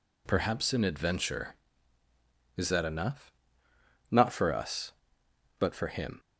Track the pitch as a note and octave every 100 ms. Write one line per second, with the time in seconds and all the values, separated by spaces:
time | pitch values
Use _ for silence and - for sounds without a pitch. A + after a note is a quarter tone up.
0 | _ _ - F#2+ G2+ B2+ - B2+ G2 D2+
1 | E2+ F2+ - B1 - - _ _ _ _
2 | _ _ _ _ _ - F2+ F2 D#2+ D#2
3 | G2 C#3 - _ _ _ _ _ _ _
4 | _ A#2 A2+ - F2 A#1+ - - - _
5 | _ _ _ _ _ _ F#2 - F#2+ -
6 | D2+ - _